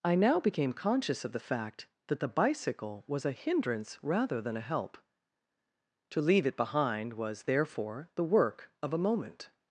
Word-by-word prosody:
I 175 0 +4
now 190 0 +6
became 150 -11 +1
conscious 235 - 0
of - - -5
the - - -7
fact - - -4 0.2
that - - -1
the - - -1
bicycle 105 - 0
was 140 -1 -3
a 145 - +1
hindrance 135 - -2
rather 170 - 0
than 115 -1 -4
a 115 +1 -8
help. - - -3 1.1
To 160 - 0
leave 180 +2 +6
it 130 - -1
behind 120 -3 0
was, 110 -2 -6
therefore, 140 -1 -1
the 175 - +1
work 200 +7 +3
of 150 +2 -2
a 170 - 0
moment. 220 +4 -2
150 Hz, 175 wpm, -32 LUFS, 115-190 Hz, 1.1 s, now